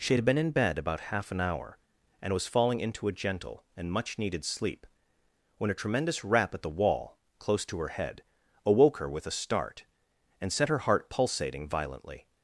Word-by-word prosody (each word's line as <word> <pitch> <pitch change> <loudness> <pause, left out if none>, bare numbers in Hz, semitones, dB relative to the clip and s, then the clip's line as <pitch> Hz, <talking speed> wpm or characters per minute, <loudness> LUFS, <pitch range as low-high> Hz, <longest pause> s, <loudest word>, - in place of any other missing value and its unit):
She 130 - +4
had 120 -2 +3
been 130 +4 +5
in 160 +1 +2
bed 130 -4 +3
about 80 -2 -3
half 100 -1 -3
an 95 -2 -2
hour, 90 -2 -3 0.4
and 95 - -3
was 90 -1 0
falling 120 0 +3
into 110 -2 -4
a 100 - +2
gentle 95 -1 -5
and 85 0 -6
much 110 +4 -2
needed 95 -8 -3
sleep, - - -3 0.7
when 105 - 0
a - - +1
tremendous 135 - -1
rap 115 +3 +4
at - - -8
the - - -4
wall, 100 +7 +1 0.2
close 105 -1 0
to - - -7
her - - -2
head, - - -6 0.4
awoke 140 +9 +8
her 70 - -5
with 75 +2 -7
a - - -5
start, - - -2 0.6
and 95 -1 -2
set 145 +1 +3
her 155 - +3
heart 105 -5 +2
pulsating 75 - -1
violently. 75 -5 -6
105 Hz, 200 wpm, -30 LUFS, 90-120 Hz, 0.7 s, awoke